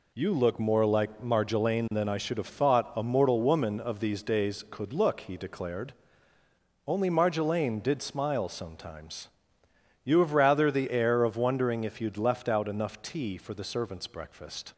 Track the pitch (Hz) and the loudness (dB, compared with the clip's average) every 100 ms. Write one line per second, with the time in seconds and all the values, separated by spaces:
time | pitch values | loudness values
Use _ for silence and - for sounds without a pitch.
0 | _ - 180 165 120 - 110 110 110 107 | _ -4 -2 4 4 4 2 4 6 4
1 | 107 - 120 113 104 110 113 113 117 107 | 2 -4 0 0 2 0 2 0 0 -2
2 | 104 101 - 113 95 - 143 120 110 - | -2 -4 -4 -4 -6 0 4 4 2 -6
3 | 117 131 135 120 123 160 110 104 117 104 | 0 4 4 4 4 2 0 -2 -6 -4
4 | 110 101 104 110 101 101 - - 101 143 | -4 -4 -2 0 0 -4 -14 -10 -8 0
5 | 214 - - 90 92 - 87 90 135 - | 0 0 -10 -10 -10 -8 -8 -6 -10 -14
6 | _ _ _ _ _ _ _ _ - 185 | _ _ _ _ _ _ _ _ -6 -2
7 | 185 165 180 160 156 170 139 110 113 143 | 0 2 2 2 0 0 0 0 -2 -2
8 | - 139 147 135 92 - 85 80 85 78 | -4 -4 -2 -2 -4 -8 -12 -12 -14 -14
9 | 80 - - _ _ _ _ _ _ _ | -14 -16 -16 _ _ _ _ _ _ _
10 | 127 165 165 147 139 147 151 139 135 123 | 2 4 4 6 6 6 4 2 0 2
11 | 117 120 117 110 127 131 127 117 110 - | 2 4 2 2 0 0 0 0 -4 -4
12 | 110 101 117 120 - 107 104 104 107 - | -6 0 -2 0 -2 -2 -2 -4 -6 -8
13 | - 165 113 90 - 101 98 123 110 92 | -12 -8 -6 -8 -10 -10 -6 -6 -6 -8
14 | - 82 78 - 76 - - | -12 -12 -14 -14 -14 -14 -14